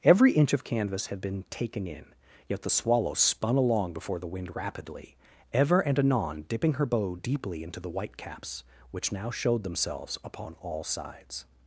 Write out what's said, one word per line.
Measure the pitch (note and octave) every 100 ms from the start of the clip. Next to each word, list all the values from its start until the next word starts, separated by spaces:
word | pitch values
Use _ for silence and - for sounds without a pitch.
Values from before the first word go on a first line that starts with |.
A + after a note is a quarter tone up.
Every | C#3+ F#3+ B3+
inch | D3+ D3
of | C#3
canvas | - A#2 G#2 G2 -
had | G2
been | G2 F#2+ -
taken | - A#2+ -
in, | F#2 D2+ - _ _ - _
yet | G2
the | -
Swallow | - A#2 A#2+ E2+
spun | C#2+ - - A2 C3+
along | B2+ A2 F#2
before | D#2+ - F2
the | E2+
wind | F#2 F#2
rapidly, | F2+ G2 - D2 D2 - _ _ - _
ever | A#2+ D3 F3+
and | C#3+ C#3
anon | C3+ B2+ E2 D#2 D#2
dipping | A2+ D#3+
her | C3
bow | C3+ A#2 G2
deeply | F2+ - C#3 G2+ E2
into | D#2+ E2+
the | F2
white | F2+ G#2
caps, | - - - - - - - -
which | F#2 -
now | G2 A2
showed | A#2 B2 A#2+
themselves | F#2+ E2+ - C#2+ C#2+ -
upon | - - E2 E2
all | E2 D#2+
sides. | D#2 - D2 - - - - _